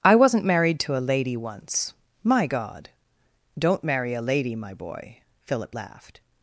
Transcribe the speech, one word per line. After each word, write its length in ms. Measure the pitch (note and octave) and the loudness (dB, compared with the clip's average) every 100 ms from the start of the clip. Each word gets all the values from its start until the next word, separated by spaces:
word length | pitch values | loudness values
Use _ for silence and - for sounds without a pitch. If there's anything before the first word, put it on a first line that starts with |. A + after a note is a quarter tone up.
I 120 | F#3 | 6
wasn't 300 | A3+ C4 A#3 | 8 6 4
married 340 | F#3+ E3+ E3 D#3+ | 2 2 2 0
to 160 | - C3+ | -2 -2
a 20 | |
lady 380 | B2+ C3+ B2+ A#2+ | 0 0 -2 -4
once. 560 | A2+ G#2 - - - _ _ _ | -8 -12 -8 -6 -6 _ _ _
My 240 | A3 B3+ D3 | 0 0 0
God! 420 | C3 G#2 F#2 - _ _ _ _ _ _ - | -4 -6 -14 -20 _ _ _ _ _ _ -2
Don't 260 | E3 F#3+ | 0 0
marry 300 | D#3 C3+ B2 | 0 -2 -2
a 80 | A#2+ | -4
lady, 340 | A#2 C#3+ B2 | 0 0 -2
my 180 | A2+ G#2 | -6 -10
boy." 440 | F#2+ F2 - - A#2+ _ _ | -12 -12 -12 -14 -20 _ _
Philip 300 | - B2 G#2 | -6 -6 -6
laughed. 480 | A#2 G2+ G#2 - - _ _ | -10 -14 -18 -20 -20 _ _